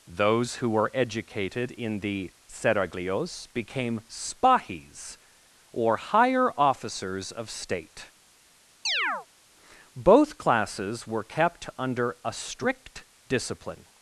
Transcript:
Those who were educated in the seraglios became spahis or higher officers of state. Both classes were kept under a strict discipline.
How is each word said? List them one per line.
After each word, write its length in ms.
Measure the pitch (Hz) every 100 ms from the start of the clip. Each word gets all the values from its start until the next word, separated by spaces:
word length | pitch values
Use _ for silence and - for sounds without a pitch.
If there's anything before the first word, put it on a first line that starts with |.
| -
Those 480 | 85 104 113 120
who 140 | - 120
were 220 | 110 110
educated 760 | 131 120 110 - 110 95 123 123
in 280 | - 117 104
the 320 | 104 98 87 _ _
seraglios 960 | - 123 104 92 92 90 98 170 - -
became 480 | 123 107 135 120 113 -
spahis 1080 | - - - 254 247 - 87 71 - - - _ _ _ _ _
or 260 | - 113 107
higher 600 | - 214 254 262 254 -
officers 760 | 143 127 113 - 95 95 92
of 180 | - 113
state. 640 | - - 92 80 - - _ _ _ _ _ _ _ - - 988 - - _ _ _ - - - 127
Both 420 | 120 190 196 -
classes 680 | 165 117 101 - 98 117 -
were 180 | 110
kept 460 | - - 170 - - -
under 400 | 131 123 123 -
a 80 | 117
strict 760 | - - - 247 262 - - - _ _
discipline. 600 | 123 - 98 - 87 90 _